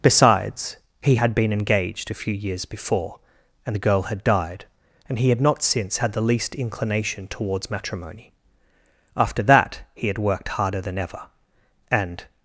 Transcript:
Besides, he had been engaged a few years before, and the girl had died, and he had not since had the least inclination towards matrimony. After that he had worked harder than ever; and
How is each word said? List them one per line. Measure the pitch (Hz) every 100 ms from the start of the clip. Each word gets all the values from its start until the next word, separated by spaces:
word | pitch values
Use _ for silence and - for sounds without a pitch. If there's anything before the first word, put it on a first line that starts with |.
Besides, | 135 - 123 98 104 - - - _ _
he | 143
had | 120 117
been | 110 110
engaged | 104 104 104 92 98 -
a | 110
few | -
years | 101 104 90
before, | - - - 104 80 - _ _ _ _
and | -
the | 104
girl | 107 98
had | 92 101
died, | - 101 82 92 - _ _ _ -
and | 117
he | 127
had | 117
not | 143 -
since | - 120 98 -
had | 117
the | 107
least | 113 120 -
inclination | - 117 - 113 107 107 - 95
towards | - 101 95 -
matrimony. | 101 - 90 82 117 - _ _ _ _ _ _ _ _ -
After | 113 -
that | 104 135 - - -
he | - 107
had | 98
worked | 104 92 -
harder | - 98 95
than | 92 95
ever; | 87 - - _ _ _ _ _ _
and | 117 92 87 - _